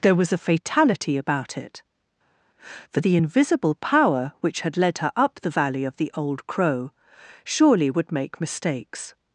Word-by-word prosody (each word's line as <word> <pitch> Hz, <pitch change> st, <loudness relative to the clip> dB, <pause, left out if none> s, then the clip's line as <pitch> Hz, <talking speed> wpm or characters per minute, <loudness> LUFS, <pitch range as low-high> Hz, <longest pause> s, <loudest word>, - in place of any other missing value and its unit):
There 195 Hz, -3 st, +6 dB
was 180 Hz, 0 st, +1 dB
a -, -, +1 dB
fatality 175 Hz, -, +1 dB
about 140 Hz, -2 st, -3 dB
it, -, -, -12 dB, 1.1 s
for -, -, -1 dB
the 185 Hz, -3 st, +3 dB
invisible 170 Hz, -, +2 dB
Power 150 Hz, -, +2 dB
which 170 Hz, -, -2 dB
had 165 Hz, -4 st, -5 dB
led 180 Hz, -2 st, +1 dB
her -, -, -1 dB
up 270 Hz, +3 st, +1 dB
the 175 Hz, -, -4 dB
valley 140 Hz, -3 st, -1 dB
of 135 Hz, 0 st, -6 dB
the 155 Hz, -2 st, -3 dB
Old 145 Hz, -3 st, -5 dB
Crow 145 Hz, -7 st, -2 dB, 0.5 s
surely 285 Hz, -, +4 dB
would 165 Hz, +5 st, -3 dB
make 135 Hz, +1 st, -5 dB
mistakes. 150 Hz, -6 st, -6 dB
165 Hz, 160 wpm, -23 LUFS, 140-190 Hz, 1.1 s, There